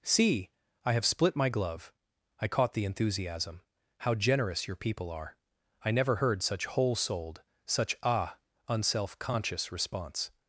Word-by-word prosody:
"See! 195 Hz, -, +5 dB, 0.3 s
I 120 Hz, -, +2 dB
have 115 Hz, -1 st, +2 dB
split 170 Hz, +3 st, +5 dB
my 135 Hz, -2 st, +3 dB
glove. 85 Hz, -8 st, -4 dB, 0.5 s
I -, -, 0 dB
caught -, -, +2 dB
the 110 Hz, -2 st, -1 dB
enthusiasm. 95 Hz, -4 st, -2 dB, 0.4 s
How 120 Hz, -1 st, +1 dB
generous 110 Hz, -6 st, +2 dB
your 95 Hz, -, -6 dB
people 95 Hz, -3 st, -5 dB
are! 80 Hz, 0 st, -10 dB, 0.5 s
I 110 Hz, -, +3 dB
never 130 Hz, 0 st, +3 dB
heard 110 Hz, -8 st, +1 dB
such 100 Hz, -2 st, +1 dB
whole 125 Hz, -2 st, +2 dB
souled, 80 Hz, -6 st, -2 dB, 0.2 s
such -, -, +1 dB
ah -, -, 0 dB, 0.3 s
unself 105 Hz, -5 st, +1 dB
conscious -, -, -2 dB
response." -, -, -3 dB
105 Hz, 150 wpm, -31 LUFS, 90-125 Hz, 0.5 s, See